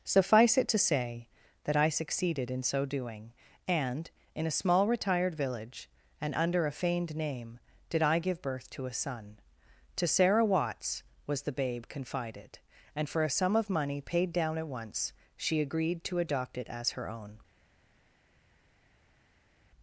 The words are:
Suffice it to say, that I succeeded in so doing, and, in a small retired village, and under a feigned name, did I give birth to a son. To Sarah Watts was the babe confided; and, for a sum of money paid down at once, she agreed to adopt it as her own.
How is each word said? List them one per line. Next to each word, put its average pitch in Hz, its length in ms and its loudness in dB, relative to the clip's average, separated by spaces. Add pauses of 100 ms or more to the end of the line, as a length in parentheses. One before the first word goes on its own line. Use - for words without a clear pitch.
Suffice 220 540 6
it - 120 2
to - 80 2
say, 120 500 0 (380)
that 147 120 2
I 151 120 4
succeeded 151 600 -2
in 127 140 -4
so 139 220 0
doing, 117 480 -6 (340)
and, 147 420 -2 (260)
in 160 120 -2
a 160 40 0
small 185 360 4
retired 185 480 0
village, 123 540 -6 (300)
and 151 140 -2
under 170 320 2
a 147 60 0
feigned 175 440 -2
name, 127 440 -6 (300)
did 160 120 2
I 160 180 4
give 175 220 -2
birth 131 300 -4
to 131 160 -6
a 123 60 -6
son. 107 440 -8 (600)
To - 100 2
Sarah 202 380 6
Watts 151 580 0 (240)
was 143 160 -2
the 143 80 -2
babe 123 360 -4
confided; 120 720 -8 (380)
and, 151 120 -2
for 160 160 0
a 151 60 2
sum 190 260 2
of 220 140 2
money 143 320 -2
paid 175 320 0
down 160 240 0
at 160 100 -4
once, 117 460 -6 (240)
she 156 240 0
agreed 160 440 0
to 180 120 -2
adopt 143 400 -2
it 127 100 -4
as 120 240 -4
her 117 160 -6
own. 107 300 -8 (2500)